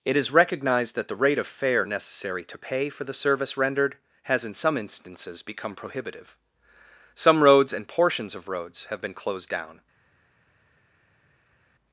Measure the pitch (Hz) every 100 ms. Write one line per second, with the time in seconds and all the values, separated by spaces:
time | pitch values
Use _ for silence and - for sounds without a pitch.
0 | - 135 123 147 175 160 135 123 117 -
1 | 104 101 139 135 98 - 135 120 98 101
2 | - - 101 92 85 - - 131 143 -
3 | 135 131 143 135 135 - 135 139 139 -
4 | _ _ - 127 110 98 156 139 104 -
5 | 92 87 92 85 - 110 110 98 101 131
6 | 104 - - _ _ _ _ - - -
7 | _ - 165 160 143 139 135 104 104 -
8 | 175 - 104 98 92 92 87 - - 104
9 | 104 92 - 95 87 90 80 82 _ _
10 | _ _ _ _ _ _ _ _ _ _
11 | _ _ _ _ _ _ _ _ _